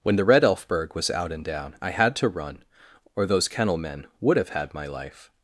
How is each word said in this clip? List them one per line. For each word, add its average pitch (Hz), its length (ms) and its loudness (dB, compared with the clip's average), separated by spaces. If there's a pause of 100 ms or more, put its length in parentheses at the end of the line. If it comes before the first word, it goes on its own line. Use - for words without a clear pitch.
When 101 120 2
the 98 100 2
Red 127 160 8
Elfberg 90 540 0
was - 160 -2
out 85 200 -4
and 78 140 -10
down 73 380 -8
I 92 80 -6
had 113 260 2
to 120 140 0
run, 78 320 -8 (540)
or 101 100 2
those 92 240 2
kennel 107 260 0
men 73 300 -8 (160)
would 139 160 4
have 98 120 -2
had 73 220 -6
my 76 140 -10
life. 69 440 -12 (140)